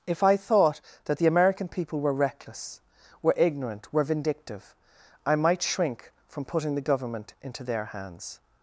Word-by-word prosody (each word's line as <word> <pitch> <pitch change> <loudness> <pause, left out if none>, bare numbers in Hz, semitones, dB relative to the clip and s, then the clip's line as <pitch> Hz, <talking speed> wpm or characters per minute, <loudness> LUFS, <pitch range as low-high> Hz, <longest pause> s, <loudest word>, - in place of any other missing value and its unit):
If 175 +2 -2
I 195 0 +8
thought 195 -7 +3 0.2
that 150 - -2
the 165 - +5
American 185 +3 +4
people 165 -4 -5
were 145 -1 +1
reckless, 135 -2 -4 0.4
were - - +3
ignorant, 130 -11 -1
were 150 -1 +3
vindictive, 150 -7 -4 0.5
I 150 - +5
might 165 +4 +2
shrink 155 -13 -1 0.2
from 145 - -8
putting 155 +1 -3
the 140 0 -4
government 120 -6 -2
into 130 -1 -10
their 115 -4 -4
hands. 95 -5 -11
150 Hz, 160 wpm, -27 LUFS, 130-170 Hz, 0.5 s, I